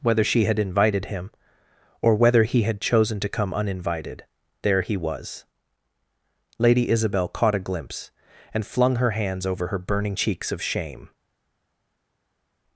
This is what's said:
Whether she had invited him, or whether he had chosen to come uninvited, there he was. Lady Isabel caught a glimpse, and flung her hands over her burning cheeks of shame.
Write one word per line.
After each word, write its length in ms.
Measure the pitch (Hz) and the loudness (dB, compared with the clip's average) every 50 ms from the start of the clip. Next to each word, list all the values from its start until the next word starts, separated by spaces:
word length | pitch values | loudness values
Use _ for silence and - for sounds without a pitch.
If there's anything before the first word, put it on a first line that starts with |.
Whether 220 | - 117 113 110 107 | 2 2 2 2 2
she 220 | - - 120 104 | 2 2 2 2
had 120 | 104 107 | 2 2
invited 480 | 107 104 95 90 98 104 110 101 98 92 | 0 0 0 2 4 4 4 2 0 -4
him, 240 | - 107 90 92 101 _ _ _ _ _ _ _ _ _ _ _ _ _ _ | -4 -8 -8 -8 -12 _ _ _ _ _ _ _ _ _ _ _ _ _ _
or 140 | - 113 110 | 2 2 4
whether 280 | 107 117 117 120 117 110 | 6 4 6 6 6 4
he 200 | - - 123 104 | 4 2 0 2
had 180 | 110 107 101 | 0 -2 -4
chosen 380 | - - 120 113 110 107 110 101 | -2 2 2 2 2 2 0 -4
to 100 | - 104 | -4 -4
come 240 | - - 104 95 - | -2 -2 -2 -2 -2
uninvited, 720 | 101 104 104 95 92 87 90 85 82 73 71 65 - - _ _ _ _ _ _ _ - | -2 -2 -2 -4 -4 -4 -4 -4 -4 -6 -8 -12 -12 -16 _ _ _ _ _ _ _ 0
there 180 | 104 98 95 | 2 2 2
he 160 | 92 - 104 | 2 0 -4
was. 480 | 95 82 80 76 62 - - - - _ _ _ _ _ _ _ _ _ _ _ _ _ _ _ _ _ _ _ _ _ _ _ | -2 -2 -4 -4 -6 -10 -14 -16 -16 _ _ _ _ _ _ _ _ _ _ _ _ _ _ _ _ _ _ _ _ _ _ _
Lady 320 | - 127 120 120 123 120 - | 0 2 4 4 4 2 2
Isabel 380 | 117 110 113 104 104 95 90 | 2 2 2 0 0 -2 -2
caught 280 | 87 - - 120 110 104 | -2 -2 0 0 2 2
a 40 | 98 | 0
glimpse, 500 | 95 - 92 85 69 - - - - - _ _ _ _ - - - _ | -4 -4 -6 -6 -6 -8 -14 -14 -14 -16 _ _ _ _ -20 -20 -20 _
and 140 | - 113 107 | -4 -4 -4
flung 300 | - - 127 123 131 127 | -2 0 2 2 2 2
her 160 | 120 127 120 | 2 0 0
hands 340 | 98 113 107 95 95 92 92 | 0 -2 -2 -2 -4 -2 -2
over 220 | 92 92 92 90 | -2 -2 -2 -2
her 120 | - 98 90 | -4 -4 -4
burning 380 | 92 - 101 101 104 104 98 | -2 0 0 0 0 -2 -4
cheeks 380 | - - 110 95 - - - | -2 -2 -2 -2 -2 -4 -6
of 100 | 98 85 | -6 -6
shame. 460 | - - - 101 82 76 65 57 58 - _ _ _ _ _ _ _ _ _ _ _ _ _ _ _ _ _ _ _ _ _ _ _ _ _ _ _ _ _ _ _ _ _ | -6 -6 -4 -4 -6 -6 -12 -14 -18 -20 _ _ _ _ _ _ _ _ _ _ _ _ _ _ _ _ _ _ _ _ _ _ _ _ _ _ _ _ _ _ _ _ _